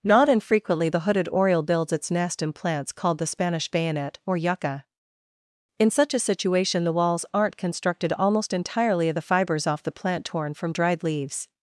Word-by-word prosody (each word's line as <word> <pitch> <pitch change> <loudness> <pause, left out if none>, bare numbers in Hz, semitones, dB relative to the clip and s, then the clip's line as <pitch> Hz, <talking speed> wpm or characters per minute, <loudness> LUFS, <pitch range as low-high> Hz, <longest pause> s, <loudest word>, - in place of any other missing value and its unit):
Not 225 +8 +7
infrequently 210 - +2
the 175 0 0
Hooded 195 -1 +1
Oriole 185 -3 +3
builds 165 0 0
its 160 +1 -2
nest 175 -1 -1
in 155 -1 -3
plants 150 -5 -3
called 170 -4 -1
the 165 - -3
Spanish 170 -2 -2
bayonet 155 -4 -2
or 185 -2 0
yucca. 155 -6 -3 0.9
In 220 0 +5
such 290 +5 +2
a 255 - +2
situation 185 -3 +1
the 165 - +1
walls 170 0 +1
aren't 210 0 +1
constructed 175 -2 -2
almost 205 +1 +1
entirely 185 -2 +1
of 160 - -5
the 170 - -3
fibers 175 -3 +1
off 150 -1 -1
the 160 - -5
plant 180 +1 -4
torn 150 -3 -4
from 165 +2 -5
dried 170 0 0
leaves. 145 -4 -4
175 Hz, 185 wpm, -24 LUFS, 160-190 Hz, 0.9 s, Not